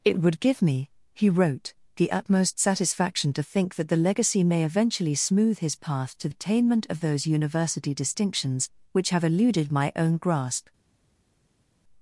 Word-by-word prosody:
"It 210 - +3
would 175 -2 +2
give 255 -1 +1
me," 140 -4 0 0.2
he 210 -2 +3
wrote, 175 -8 0 0.2
"the 175 - +1
utmost 190 -2 +1
satisfaction 185 -5 +1
to 150 - -3
think 185 +5 -2
that 165 -2 -4
the 165 0 +1
legacy 200 +2 +2
may 170 -2 +2
eventually 190 -1 0
smooth 200 +8 +2
his 155 -5 -2
path 135 -5 -6
to 165 - -5
attainment 225 - +1
of 155 - -5
those 150 -4 -1
University 155 -1 -1
distinctions 140 -3 -1 0.2
which 190 -1 0
have 175 -1 +1
eluded 170 -2 +2
my 140 0 0
own 165 0 +1
grasp." 155 -8 -2
170 Hz, 155 wpm, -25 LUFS, 150-195 Hz, 0.2 s, It